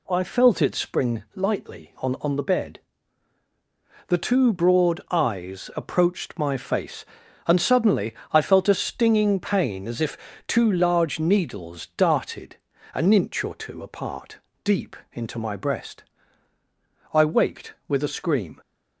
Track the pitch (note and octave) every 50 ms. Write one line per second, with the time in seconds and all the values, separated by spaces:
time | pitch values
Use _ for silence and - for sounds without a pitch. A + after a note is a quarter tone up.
0 | _ - F#3 F3+ F#3 - - A#3+ B3+ B3 G3+ - D#3 A#2 - - - - - D#3
1 | C3 A#2+ A#2 A2 - _ _ F#3 F#3 G#3 A3 - - - G2 F2+ D#2 _ _ -
2 | - C3 C3 - - C#3+ C#3+ C3+ C3+ - F#3 D3 F#2+ D2+ D#2 - _ _ _ _
3 | _ _ _ _ _ _ _ _ _ _ _ _ _ _ _ _ _ _ _ -
4 | - _ F3+ E3+ - - A#3+ C4 C4 A#3+ G3 - E3+ F3+ F#3 F3+ F3+ F3 E3 E3+
5 | - _ - E3+ D3 A#2 G#2 F#2 F2 F#2 F#2+ G2 - - - - - - - -
6 | F3+ F3 F3 - - - - - D3+ C#3+ C#3 B2 - - B2+ G#2 D#2 - - -
7 | - _ - - _ - _ _ _ - F3+ F3 - - B3+ B3 A3 A3 D3+ A2
8 | G2+ A2 - - - _ - D#3 D3 - G3 F#3+ F#3 - G3 - - - - -
9 | A#3+ A3+ A3 G#3+ G#3+ G#3 G3+ F#3 - - G3+ G3 D#3+ A#2 F#2+ F#2+ F#2+ A2 A#2+ A2+
10 | D#3 - - - - - - - _ - - A#3 A#3 A3 F#3+ E3+ F3 F3 F3 F3
11 | E3+ D3+ - - D#3 E3 G3 G#3 E3+ B2 - G2 E2+ E2+ E2+ E2+ - _ _ -
12 | F#3 E3+ D#3 C3 - - - E2+ C#2+ - - _ _ _ _ _ - - - -
13 | D#3 F#3+ A3 G3+ C#3 - - - - G2 E2+ _ - - E2+ E2 E2 - - -
14 | C#3 G2+ C#2 C2+ - - - - _ _ _ _ _ G3+ G#3 D3 - - - -
15 | _ _ _ A#2+ A#2 G#2+ - A#2+ A2 A2 G#2 G2+ A#2 C#3+ C3 F#2+ - - - -
16 | _ _ _ _ _ _ _ _ _ _ _ _ _ _ _ _ _ _ _ _
17 | _ _ - D#3 D#3 D#3 F3 A#3 F3+ - - - - - - _ _ - C#3+ C3+
18 | D3 C#3 - - - E3+ D#3 B2+ F#2+ D#2 C#2+ - _ _ _ _ _ _ _ _